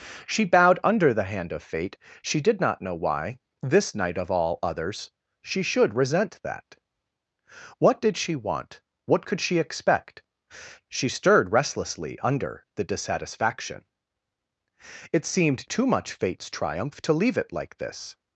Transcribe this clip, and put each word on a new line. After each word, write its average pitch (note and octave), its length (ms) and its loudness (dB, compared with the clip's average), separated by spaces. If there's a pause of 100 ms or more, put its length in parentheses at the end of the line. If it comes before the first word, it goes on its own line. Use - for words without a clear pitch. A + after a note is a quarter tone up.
(240)
She - 200 0
bowed F3+ 380 8
under F3+ 300 4
the G#2 120 0
hand F#2 260 -6
of D#2+ 100 -4
fate. E2+ 340 -4 (280)
She - 180 0
did G#3 180 2
not A#2 220 0
know F#2 140 -4
why, E2 420 -2 (240)
this D#3 320 2
night F2+ 240 -2
of F#2 140 -4
all E2+ 320 0
others, E2+ 480 -6 (320)
she - 180 -4
should F#3 320 2
resent C#3 480 0
that. - 360 -10 (1000)
What G#3+ 240 4
did A3 160 2
she - 180 -4
want? F#2+ 460 -6 (240)
What F3 220 0
could F3+ 120 -4
she F3 200 -2
expect? - 640 -2 (680)
She - 180 -4
stirred C#3+ 440 4
restlessly F#2 720 -2
under A2 420 -2 (120)
the G#2 60 -4
dissatisfaction. - 1000 -4 (1300)
It E3 100 2
seemed D#3 460 0
too A#3+ 160 0
much C#3+ 280 0
fate's - 360 -4
triumph F2 520 -4
to E3 120 0
leave F#3+ 240 2
it - 140 -4
like D2 260 -8
this. - 380 -10 (200)